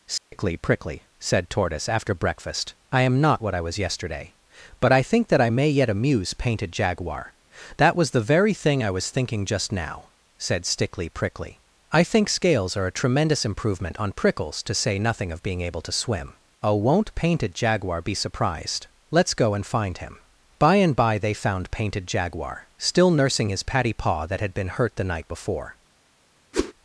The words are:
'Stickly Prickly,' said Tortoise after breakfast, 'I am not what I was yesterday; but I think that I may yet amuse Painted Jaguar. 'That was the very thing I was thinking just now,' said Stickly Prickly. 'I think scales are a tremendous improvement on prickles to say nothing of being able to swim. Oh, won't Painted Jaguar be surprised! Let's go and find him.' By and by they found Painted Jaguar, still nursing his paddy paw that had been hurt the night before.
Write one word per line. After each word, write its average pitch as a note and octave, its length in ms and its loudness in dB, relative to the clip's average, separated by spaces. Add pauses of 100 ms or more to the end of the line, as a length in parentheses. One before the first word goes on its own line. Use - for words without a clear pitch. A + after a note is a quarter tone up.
'Stickly - 500 -4
Prickly,' - 460 -4 (160)
said G#2+ 280 0
Tortoise E2 400 -2
after A2 280 -2
breakfast, - 580 -6 (180)
'I C3 100 2
am B2+ 200 4
not D3 180 4
what G#2 140 -2
I F2 80 -2
was E2 160 -4
yesterday; E2 560 -6 (460)
but B2+ 120 6
I C3 120 8
think A#3 240 2
that D3+ 120 4
I A#2 120 4
may C3+ 180 4
yet C3+ 220 4
amuse G#2+ 420 2
Painted G#2+ 380 -2
Jaguar. F2 640 -4 (420)
'That D#3 180 6
was E3 140 2
the A#2 160 2
very F3+ 300 4
thing C#3+ 280 2
I G#2+ 60 0
was F#2 220 -2
thinking A#2 340 -2
just F#2+ 260 -2
now,' E2+ 380 -6 (300)
said F2+ 260 -2
Stickly - 420 -4
Prickly. - 540 -8 (300)
'I D#3+ 120 4
think G#3 260 2
scales A#2+ 460 2
are F#2+ 120 0
a F#2 40 -2
tremendous C#3+ 540 0
improvement F#2+ 540 -4
on G2+ 120 -2
prickles - 520 -2
to - 100 -6
say G2 240 0
nothing G#2+ 340 -2
of D#2+ 120 -10
being F2+ 180 -4
able F2 200 -6
to F2 100 -10
swim. F2 420 -4 (300)
Oh, G#2+ 120 2
won't C3+ 380 2
Painted D#3+ 400 0
Jaguar F#2+ 480 -2
be G2+ 140 -4
surprised! - 720 -4 (240)
Let's E3+ 240 2
go A2 180 2
and G2+ 100 -2
find G2+ 360 -4
him.' - 200 -14 (380)
By E3 200 6
and F3 180 4
by A2 240 2
they G#2 160 0
found F#2+ 340 -2
Painted G2+ 380 -4
Jaguar, E2 640 -6 (100)
still F3+ 320 4
nursing C3+ 380 2
his G2 120 -4
paddy A#2+ 320 0
paw D#2+ 320 -2
that F#2 160 -4
had G2+ 140 -6
been F#2 140 -4
hurt A#2 260 -2
the - 80 -4
night E2+ 240 -4
before. E2 500 -8 (1080)